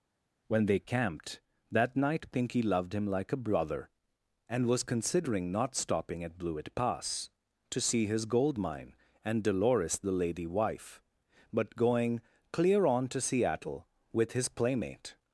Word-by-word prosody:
When 110 Hz, -1 st, +3 dB
they 100 Hz, -1 st, +4 dB
camped, 120 Hz, -7 st, -3 dB, 0.3 s
that 120 Hz, +3 st, +3 dB
night, 140 Hz, +4 st, +1 dB
Pinky 125 Hz, -1 st, 0 dB
loved 90 Hz, -3 st, 0 dB
him 105 Hz, 0 st, -1 dB
like 95 Hz, -1 st, -3 dB
a 140 Hz, -3 st, -1 dB
brother, 100 Hz, -8 st, -1 dB, 0.6 s
and 120 Hz, +1 st, 0 dB
was 125 Hz, 0 st, +3 dB
considering 120 Hz, -, 0 dB
not -, -, -1 dB
stopping 85 Hz, +1 st, -1 dB
at 85 Hz, +1 st, -10 dB
Blewett 85 Hz, -4 st, -6 dB
Pass, -, -, -1 dB, 0.4 s
to -, -, -2 dB
see 115 Hz, -2 st, +3 dB
his 110 Hz, +1 st, -1 dB
gold 120 Hz, +3 st, +2 dB
mine 80 Hz, -9 st, -5 dB, 0.3 s
and 110 Hz, +1 st, 0 dB
Dolores 100 Hz, -3 st, +3 dB
the 100 Hz, -1 st, -3 dB
lady 85 Hz, -2 st, -1 dB
wife, 100 Hz, +5 st, -3 dB, 0.5 s
but 110 Hz, -2 st, -1 dB
going 120 Hz, 0 st, +3 dB, 0.3 s
clear 185 Hz, +4 st, +5 dB
on 125 Hz, -2 st, +3 dB
to 135 Hz, +1 st, -3 dB
Seattle 125 Hz, -2 st, 0 dB, 0.3 s
with 115 Hz, 0 st, +2 dB
his 125 Hz, 0 st, 0 dB
playmate. 120 Hz, -, -2 dB
110 Hz, 150 wpm, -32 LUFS, 95-125 Hz, 0.6 s, clear